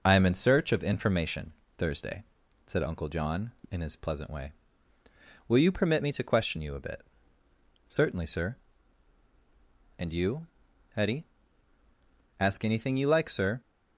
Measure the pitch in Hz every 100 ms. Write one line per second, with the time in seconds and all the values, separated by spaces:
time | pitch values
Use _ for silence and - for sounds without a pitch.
0 | 95 95 92 90 123 139 - 101 78 98
1 | 110 90 80 - 82 - _ - 85 71
2 | - - - _ _ _ - 92 73 82
3 | 76 80 76 85 113 _ - 90 80 -
4 | - 76 76 73 69 - _ _ _ _
5 | _ _ - - - 120 170 185 170 160
6 | 143 - - 113 - 80 76 71 - -
7 | _ _ _ _ _ _ _ _ _ -
8 | 156 90 82 - 87 131 _ _ _ _
9 | _ _ _ _ _ _ _ _ _ -
10 | 87 82 92 143 165 _ _ _ _ -
11 | 104 135 - _ _ _ _ _ _ _
12 | _ _ _ - 98 - 110 110 131 131
13 | 139 160 160 - 98 120 _ _ _